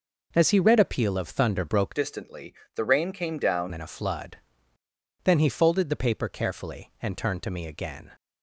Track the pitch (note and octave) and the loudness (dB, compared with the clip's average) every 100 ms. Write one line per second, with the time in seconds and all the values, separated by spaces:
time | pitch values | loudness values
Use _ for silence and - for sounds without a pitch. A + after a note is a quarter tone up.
0 | _ _ _ E3+ D#3+ G3+ F3+ A#3 F#3+ - | _ _ _ 2 4 4 6 6 4 2
1 | G#2+ F#2+ F2 - A#2+ F#2 E2+ G#2 G2 - | 0 0 -4 0 0 0 0 2 2 -2
2 | C#3 - F2 D2+ C#2+ - - - A2 C3+ | -4 -6 -12 -14 -14 -18 -12 -6 0 2
3 | F3 F3+ E3 D#3+ G#2 F2+ F2 E2 D#2+ - | 0 -4 -6 0 0 0 -2 -6 -10 -4
4 | G2 E2 - - _ _ _ _ _ _ | -4 -4 -8 -18 _ _ _ _ _ _
5 | _ _ - E3 D3+ - E3 F3 D#3 C#3 | _ _ 2 4 2 4 2 4 -2 0
6 | B2 A2 G#2+ - G#2+ - F2 - - _ | 0 0 -4 -2 -4 -4 -10 -10 -14 _
7 | A2+ F#2 A2+ F2+ G#2+ F2+ D#2+ D2+ E2+ C#2 | -6 -4 -4 -2 -4 -6 -6 -8 -8 -8
8 | - - _ _ | -18 -20 _ _